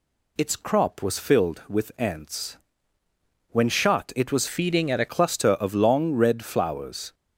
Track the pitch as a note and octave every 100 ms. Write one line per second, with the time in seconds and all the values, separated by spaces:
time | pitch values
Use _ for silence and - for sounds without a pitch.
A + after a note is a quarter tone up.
0 | _ _ _ - D3+ - - G#3+ D3+ -
1 | G2 - - C3+ F2 D#2+ - G#2 - -
2 | A2+ D#2+ D2+ - - - _ _ _ _
3 | _ _ _ _ _ A#2 A#2 - G3+ D#3
4 | - - B2+ C3+ - - F3 E3+ D#3+ A#2+
5 | A#2 - F3 - A2+ G2 G2 G2+ A2 C3+
6 | E3 C3 A#2 A#2 - A#2 E2 C#2+ C2+ -
7 | - _ _